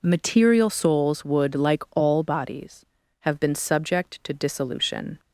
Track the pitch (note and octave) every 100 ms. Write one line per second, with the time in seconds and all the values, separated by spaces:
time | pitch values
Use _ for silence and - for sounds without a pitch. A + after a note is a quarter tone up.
0 | F3 F3 - A3+ A#3 A#3 A3 - E3 D3+
1 | D3 D3+ D3 D3 C#3+ C#3 D3 D3+ - -
2 | D3 D3+ D#3 D3+ C3 - - - _ _
3 | _ _ D#3+ D3 D3 D3 - D#3 D#3+ F3+
4 | F3 - - D3 C#3+ - C3 - - G#1+
5 | - - _